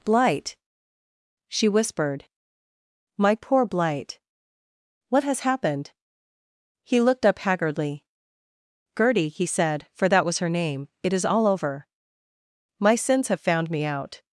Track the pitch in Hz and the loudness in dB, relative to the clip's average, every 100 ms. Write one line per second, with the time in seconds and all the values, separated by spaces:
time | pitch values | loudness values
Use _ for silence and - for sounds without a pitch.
0 | - 226 254 147 - - _ _ _ _ | 2 2 2 0 -6 -16 _ _ _ _
1 | _ _ _ _ _ - 214 208 226 - | _ _ _ _ _ -2 2 2 -2 -4
2 | 147 139 - _ _ _ _ _ _ _ | -4 -4 -12 _ _ _ _ _ _ _
3 | _ - 202 220 - 269 240 180 165 143 | _ 0 0 0 0 0 2 -2 -2 -4
4 | - - _ _ _ _ _ _ _ _ | -10 -20 _ _ _ _ _ _ _ _
5 | _ 262 285 262 262 262 165 143 143 _ | _ 0 0 -2 -2 0 -2 -2 -8 _
6 | _ _ _ _ _ _ _ _ _ 240 | _ _ _ _ _ _ _ _ _ 2
7 | 240 254 208 - 202 185 160 151 147 147 | 2 4 2 2 -2 -2 -2 -2 -4 -6
8 | _ _ _ _ _ _ _ _ _ - | _ _ _ _ _ _ _ _ _ 0
9 | 226 226 156 - 175 - 160 151 - - | 2 2 -2 -4 -4 0 0 -2 -8 -2
10 | 190 185 165 170 170 170 165 135 143 _ | 2 2 2 -2 -2 -2 -2 -6 -10 _
11 | 185 185 - 214 220 190 147 139 - _ | -4 -2 0 2 2 0 -2 -6 -14 _
12 | _ _ _ _ _ _ _ _ 202 233 | _ _ _ _ _ _ _ _ 2 2
13 | - 262 254 190 - 165 165 156 151 143 | 2 0 0 -2 0 0 0 -4 -4 -4
14 | 139 - _ _ | -8 -16 _ _